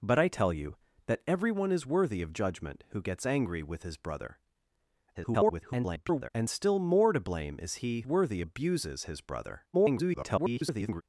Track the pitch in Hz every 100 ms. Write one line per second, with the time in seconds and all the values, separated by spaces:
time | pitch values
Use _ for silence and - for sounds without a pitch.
0 | 104 127 175 - 98 80 73 - _ _
1 | - 113 - 180 226 202 196 180 131 170
2 | 175 98 82 80 95 85 78 69 - 104
3 | 92 92 127 139 110 85 76 85 87 78
4 | 85 71 57 - _ _ _ _ _ _
5 | _ - 87 113 214 82 - 123 107 80
6 | - 156 - 117 113 - 202 196 175 185
7 | 220 165 90 85 73 73 87 - 120 117
8 | 120 175 170 95 85 - 160 175 80 67
9 | - 73 - 64 50 50 _ 175 208 127
10 | 175 175 - 107 165 120 - 110 98 85